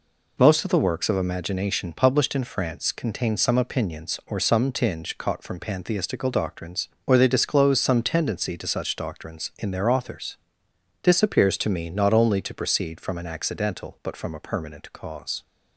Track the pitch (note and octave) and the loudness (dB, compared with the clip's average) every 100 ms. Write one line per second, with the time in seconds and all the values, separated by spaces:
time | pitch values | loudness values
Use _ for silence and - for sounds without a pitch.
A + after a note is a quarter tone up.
0 | _ _ _ - - D#3 F3+ E3+ G2 E2 | _ _ _ 6 6 6 2 2 2 0
1 | - G2 F#2 F2+ F2+ F#2+ G2 - F2 - | 0 0 0 -2 -2 -2 -2 -4 -6 2
2 | C3 C#3 C3+ C#3 B2 - E2+ E2 - - | 4 4 0 -2 -4 -4 -4 -4 -8 -4
3 | A#2 - A#2+ G#2+ - A#2+ A#2+ C3 G2+ D#2 | -6 -2 -2 0 2 2 0 -2 -2 -4
4 | D#2+ - - G2+ - A2+ C3+ - A#2 D#2+ | -8 -12 -6 -4 2 2 2 0 -2 -2
5 | E2 - - F2+ - F2 - F#2+ F2+ G#2 | -8 -6 -4 -4 -8 -8 -6 -6 -4 -4
6 | - B2 C3 A#2 D#2 - E2+ F2+ - _ | -4 -4 -2 0 -2 -6 -10 -8 -10 _
7 | - B2+ B2+ A#2+ - D3 C#3 C3+ - B2 | 4 6 6 4 2 4 4 2 2 2
8 | - E3 D3 F2+ - E2+ F2 - E2 - | 2 0 0 -2 -6 -6 -6 -4 -6 -6
9 | D#2+ - E2 D#2+ - - G#2 F#2 G#2 B2+ | -8 -8 -14 -10 -14 -6 -4 0 2 0
10 | - - - - _ _ _ _ _ _ | -2 -12 -12 -14 _ _ _ _ _ _
11 | - F3 G#3 - G2 - - F2+ E2 F#2+ | 2 4 4 4 4 2 -2 -2 -2 2
12 | G2+ A2 A#2 G2 - - E2+ - E2+ E2 | 4 6 4 2 -2 -8 -4 -2 -4 -6
13 | - F2+ E2+ D#2+ - F2 G#2 - D2+ - | -6 -4 -6 -6 -6 -2 -2 -4 -12 -8
14 | - - F2 D#2 - F#2 D#2 D2+ - - | -10 -6 -8 -8 -6 -6 -6 -12 -16 -12
15 | E2+ D#2 - - _ _ _ | -10 -10 -10 -12 _ _ _